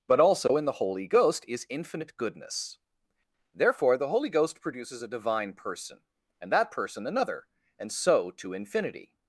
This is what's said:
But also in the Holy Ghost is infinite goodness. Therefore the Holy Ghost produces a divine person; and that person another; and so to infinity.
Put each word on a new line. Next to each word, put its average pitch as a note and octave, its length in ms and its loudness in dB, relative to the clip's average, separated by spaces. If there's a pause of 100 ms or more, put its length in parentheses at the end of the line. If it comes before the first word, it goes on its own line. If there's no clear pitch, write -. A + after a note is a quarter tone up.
But B2+ 120 4
also D3+ 380 4
in D3+ 80 0
the C3+ 80 0
Holy F#2+ 340 -4
Ghost F#3+ 400 4
is A#2+ 220 -8
infinite D#3 480 -10
goodness. - 600 -8 (760)
Therefore C#3 440 4
the C#3 120 -2
Holy B3 200 0
Ghost D#3 320 2
produces B2 420 -8
a A#2 60 -10
divine A2 460 -2
person; - 460 -12 (400)
and F#2 120 -4
that A3+ 200 2
person G#2 340 -6
another; F#3+ 400 -4 (320)
and G#2+ 140 -10
so A2 400 2
to F2+ 220 -10
infinity. G#2 600 -8 (140)